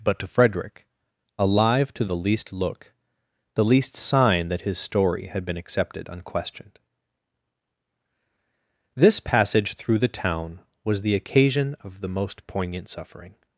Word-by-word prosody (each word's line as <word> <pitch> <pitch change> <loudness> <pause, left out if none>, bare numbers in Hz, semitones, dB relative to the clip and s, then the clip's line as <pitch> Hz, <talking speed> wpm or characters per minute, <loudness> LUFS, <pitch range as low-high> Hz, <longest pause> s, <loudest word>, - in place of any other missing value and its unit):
But 100 - 0
to 95 - -7
Frederick, 120 +3 +1 0.5
alive 110 +7 +3
to 120 - -3
the 95 -5 -3
least 100 +4 -2
look, 95 -1 -6 0.6
the 110 - +3
least 130 +3 +3
sign 110 -11 +3
that 90 -1 -3
his 95 -3 -3
story 95 -2 0
had 95 -1 -6
been 90 -1 -5
accepted 85 - -5
unquestioned, 90 +1 -9 2.2
this 200 +10 +6
passage 105 -3 +2
through 115 -2 0
the 125 - +2
town 80 -3 -4 0.2
was 105 -2 -2
the 105 -1 +1
occasion 140 +6 +2
of 100 -2 -16
the 95 - -6
most 100 +2 -6
poignant 90 -2 -6
suffering. - - -13
100 Hz, 135 wpm, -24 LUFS, 95-115 Hz, 2.2 s, this